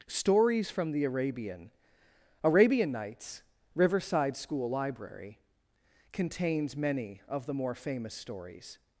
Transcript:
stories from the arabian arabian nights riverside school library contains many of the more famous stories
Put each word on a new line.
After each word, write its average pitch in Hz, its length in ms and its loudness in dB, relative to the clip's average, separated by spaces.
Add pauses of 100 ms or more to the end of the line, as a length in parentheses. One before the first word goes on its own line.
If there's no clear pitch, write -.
stories 220 600 2
from 160 220 -4
the 147 120 0
arabian 123 680 -4 (720)
arabian 202 480 6
nights 110 520 -8 (320)
riverside 175 600 2
school 131 320 -4
library 113 720 -6 (720)
contains 160 640 -2
many 135 520 -2
of 135 180 -4
the 143 80 -4
more 127 220 -2
famous 123 400 -6
stories 90 640 -12 (220)